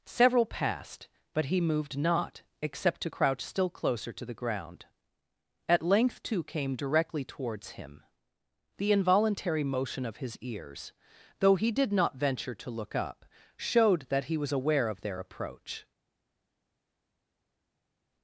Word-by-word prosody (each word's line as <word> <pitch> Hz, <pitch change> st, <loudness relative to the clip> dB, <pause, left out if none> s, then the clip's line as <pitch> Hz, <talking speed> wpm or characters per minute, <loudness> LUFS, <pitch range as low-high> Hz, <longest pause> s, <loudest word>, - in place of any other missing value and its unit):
Several 245 Hz, -1 st, +5 dB
passed, -, -, -4 dB, 0.3 s
but 155 Hz, -, +1 dB
he 180 Hz, +6 st, +1 dB
moved 150 Hz, -4 st, -1 dB
not, 170 Hz, +3 st, 0 dB, 0.2 s
except 155 Hz, +4 st, -1 dB
to 165 Hz, -, -2 dB
crouch 135 Hz, -5 st, +1 dB
still 185 Hz, -1 st, -1 dB
closer 120 Hz, -7 st, -3 dB
to -, -, -9 dB
the 120 Hz, 0 st, -8 dB
ground. 100 Hz, -8 st, -5 dB, 0.8 s
At 175 Hz, 0 st, +5 dB
length 205 Hz, +9 st, +3 dB
two 195 Hz, -8 st, -1 dB
came 140 Hz, -6 st, -3 dB
directly 150 Hz, +2 st, 0 dB
towards 115 Hz, -6 st, -7 dB
him. 70 Hz, +2 st, -14 dB, 0.7 s
The 205 Hz, +1 st, +1 dB
involuntary 190 Hz, -4 st, +3 dB
motion 130 Hz, -1 st, -2 dB
of 115 Hz, -2 st, -6 dB
his 125 Hz, -4 st, -7 dB
ears, 105 Hz, -, -9 dB, 0.5 s
though 195 Hz, 0 st, +7 dB
he 220 Hz, +5 st, +1 dB
did 270 Hz, 0 st, +1 dB
not 185 Hz, -8 st, +3 dB
venture 130 Hz, -2 st, -1 dB
to 115 Hz, +5 st, -9 dB
look 110 Hz, -2 st, -7 dB
up, -, -, -4 dB, 0.3 s
showed 215 Hz, -8 st, +4 dB
that 135 Hz, 0 st, +1 dB
he 160 Hz, -, -1 dB
was 145 Hz, -2 st, -2 dB
aware 140 Hz, -2 st, +2 dB
of 105 Hz, -3 st, -5 dB
their 95 Hz, -3 st, -5 dB
approach. 95 Hz, -, -9 dB
150 Hz, 140 wpm, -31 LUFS, 125-185 Hz, 0.8 s, though